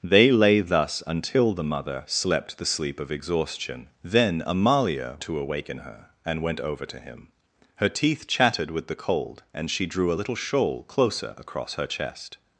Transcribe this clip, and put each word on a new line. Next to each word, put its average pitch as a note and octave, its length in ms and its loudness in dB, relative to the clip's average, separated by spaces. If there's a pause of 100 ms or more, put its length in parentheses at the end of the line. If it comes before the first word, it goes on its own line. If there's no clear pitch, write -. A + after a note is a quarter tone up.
They G2+ 280 8
lay G#2 300 8
thus E2+ 440 0
until G2 480 2
the E2+ 100 -4
mother C#2+ 440 -4
slept - 500 -2
the F2 80 -10
sleep D2 340 -4
of C#2+ 120 -8
exhaustion; D2+ 800 -4 (140)
then F#2 440 2
Amalia F#2 760 0
to D#2+ 160 -4
awaken C#2+ 400 -6
her, A1+ 280 -18 (200)
and D#2+ 160 -4
went E2 180 -2
over C#2+ 260 -6
to - 120 -14
him. B1 300 -18 (480)
Her G#2 120 0
teeth - 380 0
chattered F2+ 460 0
with D#2+ 160 -4
the D#2+ 80 -6
cold, C2+ 480 -2 (100)
and D#2 160 -4
she - 160 -2
drew F2 260 0
a E2 60 0
little G#2 200 -4
shawl E2 480 0
closer G#2 520 0
across - 380 -8
her D2 120 -4
chest. - 520 -8 (220)